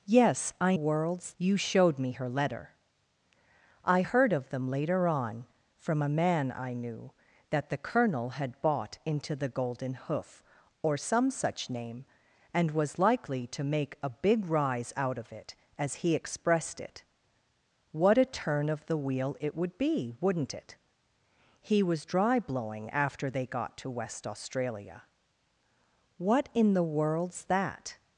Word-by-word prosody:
Yes, 225 - +6
I 185 +1 +4
world's, 160 +2 0
you 190 +2 +3
showed 180 -4 +5
me 130 -1 -1
her 125 0 -6
letter." 130 -2 -2 1.1
"I 180 +1 +5
heard 245 +9 +5
of 135 -2 0
them 130 -2 -4
later 175 +7 +1
on, 125 -6 -2 0.3
from 155 -3 -1
a 145 - 0
man 155 -3 +2
I 125 0 -7
knew, 120 +2 -8 0.4
that 150 -1 0
the 145 - -3
Colonel 195 - +1
had 135 -1 -6
bought 145 -9 0
into 155 0 -3
the 140 -1 -3
'Golden 130 +1 -4
Hoof,' 125 - -6 0.4
or 155 -2 +2
some 235 - +2
such 265 - -3
name, 120 +1 -8 0.5
and 170 -2 +2
was 155 -1 -1
likely 180 - +2
to 130 +4 -6
make 145 -1 -2
a 140 - -3
big 195 - +2
rise 135 -7 0
out 130 -2 -1
of 110 -1 -11
it, 110 - -14 0.2
as 145 -2 -2
he 170 -3 +2
expressed 165 +3 0
it. - - -13 0.9
What 190 +9 +5
a 260 - +8
turn 150 - -1
of 155 -1 -4
the 165 -1 0
wheel 135 0 -2
it 150 0 -3
would 180 +2 -4
be, 265 - 0
wouldn't 175 -8 0
it? - - -14 0.8
He 210 -2 +3
was 165 -5 -1
'dry 220 +8 +3
blowing' 110 - -6
after 140 -1 0
they 130 -1 -3
got 120 0 -5
to 130 - -8
West 120 -2 -7
Australia." 105 -2 -6 1.1
"What 230 +11 +2
in 220 -3 +6
the 180 -2 +4
world's 160 +3 -1
that?" 190 +1 -1
150 Hz, 155 wpm, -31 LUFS, 130-180 Hz, 1.1 s, a